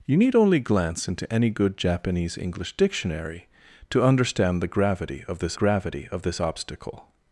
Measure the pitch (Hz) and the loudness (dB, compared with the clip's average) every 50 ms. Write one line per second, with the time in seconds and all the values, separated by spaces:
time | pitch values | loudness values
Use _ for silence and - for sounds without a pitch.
0 | - - 131 175 233 262 254 233 220 196 180 147 117 - 107 95 87 80 82 - | 0 2 2 4 4 4 6 6 6 6 4 2 4 2 2 2 2 0 -2 -4
1 | - - 90 - - - 113 113 120 113 104 - 101 98 95 - - 90 87 87 | -4 -4 -4 -6 -4 -2 0 2 2 2 2 2 2 2 2 0 0 0 0 0
2 | - 95 90 87 85 85 - - 82 90 85 92 90 - - - 196 196 - - | -2 -2 -2 -2 -2 -4 -6 -6 -8 -6 -6 -6 -10 -10 0 2 2 2 2 -4
3 | - 90 78 78 82 80 82 87 - _ _ _ _ - - - - _ - 127 | -4 -4 -4 -4 -8 -10 -12 -14 -18 _ _ _ _ -20 -20 -20 -16 _ 0 4
4 | 120 127 135 127 123 - - - 101 90 87 87 92 87 - 101 98 101 95 - | 4 6 4 4 2 0 0 0 2 2 2 0 -2 -2 0 0 0 0 0 -2
5 | 78 69 69 69 - - 90 82 87 82 - - 104 101 104 98 - 85 - 71 | -6 -8 -8 -12 -8 -10 -6 -4 -4 -6 -2 0 0 2 2 0 -2 -4 -8 -8
6 | 67 - 101 90 78 90 85 - 87 80 80 - - - - - - - - - | -10 -8 -10 -4 -4 -4 -4 -2 -4 -4 -4 -6 -12 -14 -14 -12 -12 -14 -14 -14
7 | - _ _ _ _ _ | -20 _ _ _ _ _